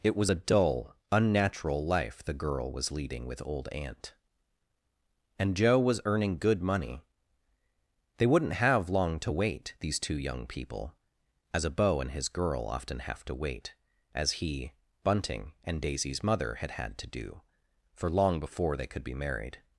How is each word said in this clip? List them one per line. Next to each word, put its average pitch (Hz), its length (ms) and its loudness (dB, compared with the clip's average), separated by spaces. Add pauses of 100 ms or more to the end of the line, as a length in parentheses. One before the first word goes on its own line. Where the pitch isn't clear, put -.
It 110 120 4
was 101 160 4
a 87 60 6
dull, 82 600 2 (160)
unnatural 101 760 2
life 80 380 0
the 80 80 -4
girl 67 400 -2
was 65 200 -4
leading 64 340 -4
with 62 200 -8
Old 73 280 -6
Aunt. - 400 -10 (1200)
And 95 200 2
Joe 117 200 6
was 123 280 4
earning 104 320 2
good 101 240 2
money. 90 400 -2 (1160)
They 117 80 4
wouldn't 151 280 4
have 107 360 2
long 87 300 2
to - 120 -4
wait, 85 500 -2
these 76 180 -4
two - 180 -2
young 64 280 -6
people, 57 480 -8 (600)
as 82 120 0
a 80 40 0
beau 90 300 2
and 64 120 -4
his 69 180 -4
girl 73 360 0
often 62 340 -6
have - 260 -8
to 64 100 -4
wait, 67 380 -6 (400)
as 73 200 0
he, 67 380 -6 (320)
Bunting, 76 480 0 (140)
and 82 160 -2
Daisy's 69 420 -4
mother 64 320 0
had - 160 -6
had 53 280 -8
to - 80 -12
do, 55 340 -10 (520)
for 87 160 -2
long 92 300 4
before 73 380 -2
they 65 100 -6
could - 160 -10
be 62 100 -8
married. 64 480 -6 (160)